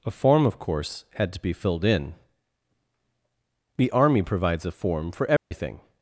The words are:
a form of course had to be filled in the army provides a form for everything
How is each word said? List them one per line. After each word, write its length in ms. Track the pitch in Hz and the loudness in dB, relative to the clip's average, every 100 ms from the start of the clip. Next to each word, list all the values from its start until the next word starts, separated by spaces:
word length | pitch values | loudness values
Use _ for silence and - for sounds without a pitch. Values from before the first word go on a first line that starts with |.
a 80 | - | -10
form 360 | - 135 151 135 | 0 4 6 4
of 120 | - | 0
course 460 | - 78 73 - _ - | -4 -4 -4 -12 _ -4
had 140 | 95 | -4
to 80 | - | -2
be 100 | 92 | -6
filled 320 | 85 98 85 | -2 -2 0
in 300 | 101 95 73 82 _ _ _ _ _ _ _ _ _ _ _ _ _ _ _ - | 2 0 -2 -14 _ _ _ _ _ _ _ _ _ _ _ _ _ _ _ -2
the 140 | 123 | 0
army 320 | 123 147 123 | 4 4 4
provides 420 | 90 95 87 82 | 0 -2 0 -2
a 80 | 90 | -6
form 400 | - 98 80 82 | -4 -4 -2 -6
for 140 | - | -6
everything 560 | 135 151 _ - 73 53 _ _ | 0 0 _ -10 -10 -10 _ _